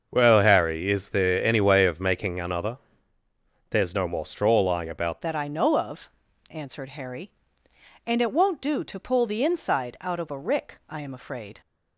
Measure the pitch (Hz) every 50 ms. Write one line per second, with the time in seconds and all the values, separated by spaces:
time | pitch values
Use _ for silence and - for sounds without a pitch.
0 | _ _ - 123 123 120 113 107 98 107 101 92 85 82 80 80 90 98 101 98
1 | - - - 101 92 92 90 95 107 113 113 110 101 101 98 98 95 90 80 82
2 | 92 92 92 - - 95 87 90 87 90 90 87 90 107 127 135 _ _ _ _
3 | _ _ _ _ _ _ _ _ _ _ _ _ _ _ - 110 98 87 87 98
4 | 92 85 87 82 76 - - - 104 107 117 107 95 92 87 87 85 80 82 -
5 | 85 85 82 _ - 165 156 151 147 147 147 156 202 302 320 180 113 107 151 -
6 | - _ _ _ _ _ _ _ _ _ 151 156 147 131 - - 135 131 131 151
7 | 135 127 123 131 185 - _ _ _ _ _ _ _ _ _ _ _ - _ _
8 | _ 233 233 240 240 220 220 302 381 403 339 - - 285 302 226 156 - - 185
9 | - - 254 247 240 196 214 214 262 330 349 320 - - 165 135 127 123 - -
10 | - 185 175 170 170 - 143 135 143 190 285 - - - - _ _ _ - 151
11 | 147 139 131 123 - - 143 123 107 101 107 - _ _ _ _ _ _ _